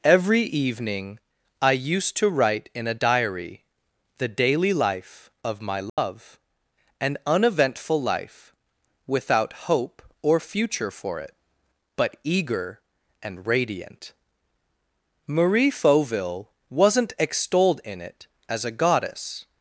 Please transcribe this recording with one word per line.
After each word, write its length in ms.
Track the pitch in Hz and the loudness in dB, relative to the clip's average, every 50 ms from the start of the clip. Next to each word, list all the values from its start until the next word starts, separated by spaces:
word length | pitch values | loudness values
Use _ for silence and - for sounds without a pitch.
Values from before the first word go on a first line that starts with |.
| - | 8
"Every 380 | 147 175 185 180 196 220 233 | 6 6 6 6 2 2 2
evening 760 | 233 - 151 147 139 127 117 113 120 107 101 98 95 98 104 113 _ _ _ _ _ _ _ _ | 2 0 -2 -2 -2 -2 -2 -4 -4 -4 -4 -6 -6 -10 -14 -16 _ _ _ _ _ _ _ _
I 120 | 139 135 135 | 2 2 2
used 440 | 131 127 147 170 196 - - - | 2 -2 -4 -4 -2 -4 -4 -2
to 120 | - 214 208 | 0 0 0
write 400 | 175 139 120 107 107 110 _ - _ | 2 2 2 2 2 -2 _ -10 _
in 140 | 120 117 | -6 -6
a 80 | 117 120 | -6 -4
diary 720 | 117 127 117 123 123 120 104 95 90 87 85 85 - _ _ _ _ _ _ _ _ _ _ _ | 0 2 2 2 2 0 -2 -4 -6 -10 -10 -14 -16 _ _ _ _ _ _ _ _ _ _ _
the 120 | - 131 117 | -6 -6 -4
daily 420 | 101 - 123 127 139 160 180 202 | 0 0 2 2 2 2 2 0
life 580 | 196 151 120 101 98 95 92 - - - - _ _ _ - | 2 2 0 0 0 -4 -10 -16 -20 -20 -20 _ _ _ -6
of 180 | 117 107 101 | -6 -6 -6
my 200 | 110 101 95 98 | -6 -6 -4 -4
love, 580 | 95 104 _ - 127 - 104 117 - - - _ _ _ _ _ _ _ _ _ _ _ _ _ | -6 -4 _ -4 -4 -4 -6 -12 -20 -20 -20 _ _ _ _ _ _ _ _ _ _ _ _ _
an 160 | 135 139 143 - _ | -4 -4 -4 -4 _
uneventful 760 | 147 156 185 220 240 196 151 139 131 120 - - - 160 151 | 0 2 4 4 2 4 4 2 2 2 -8 -4 -2 -2 0
life, 540 | 127 110 92 85 95 - - - - - _ _ _ _ _ _ _ _ _ _ _ | 0 0 -2 -2 -4 -10 -18 -20 -20 -20 _ _ _ _ _ _ _ _ _ _ _
without 440 | - 135 131 - - 131 110 110 - - - - | -4 -4 -4 0 2 2 2 2 -2 -8 -12 -2
hope 340 | - 170 131 120 - _ - - - _ _ | 0 0 0 0 -6 _ -20 -20 -20 _ _
or 180 | - 151 160 160 | 0 2 2 2
future 500 | - - - 202 226 226 - - 110 98 | 0 -4 -4 -2 -2 -2 -4 -4 -6 -6
for 300 | - - - 98 85 78 | -6 -8 -8 -8 -6 -6
it, 160 | 71 - _ _ _ _ _ _ _ _ _ _ _ _ _ | -10 -12 _ _ _ _ _ _ _ _ _ _ _ _ _
but 180 | - 123 113 - _ _ | -2 -2 -2 -2 _ _
eager 560 | 147 175 190 170 120 113 95 90 92 104 _ _ _ _ _ _ _ _ _ - | -2 -2 -2 -2 -2 -4 -4 -4 -8 -12 _ _ _ _ _ _ _ _ _ -12
and 240 | 107 92 90 95 | -12 -12 -8 -2
radiant. 680 | 110 117 131 123 107 101 90 85 - - _ - - _ _ _ _ _ _ _ _ _ _ _ _ _ _ _ _ _ _ _ _ _ _ _ | 0 0 0 0 -2 -6 -10 -10 -14 -18 _ -20 -20 _ _ _ _ _ _ _ _ _ _ _ _ _ _ _ _ _ _ _ _ _ _ _
Marie 460 | - 143 160 170 180 202 226 262 285 | -4 0 2 2 4 4 4 2 2
Fauville 800 | - - - 151 143 151 147 120 113 101 92 87 87 92 107 _ _ _ _ _ | 2 4 4 6 6 6 4 0 -4 -4 -4 -4 -6 -8 -10 _ _ _ _ _
wasn't 440 | 123 143 190 208 202 247 240 202 - | 2 4 4 4 4 2 -2 -2 -2
extolled 640 | - 160 151 - - - - - 185 190 185 160 - - | -4 -4 -2 -2 -8 -4 0 2 4 4 4 2 0 -6
in 160 | 110 98 90 | -12 -12 -10
it 280 | 85 87 _ _ - _ _ _ _ | -12 -14 _ _ -20 _ _ _ _
as 180 | - 113 110 110 | -8 -6 -4 -4
a 60 | 117 | -8
goddess. 760 | 113 110 156 175 165 135 - - - - - - - - - _ _ _ | -4 0 2 2 2 2 0 -4 -10 -12 -14 -12 -14 -14 -18 _ _ _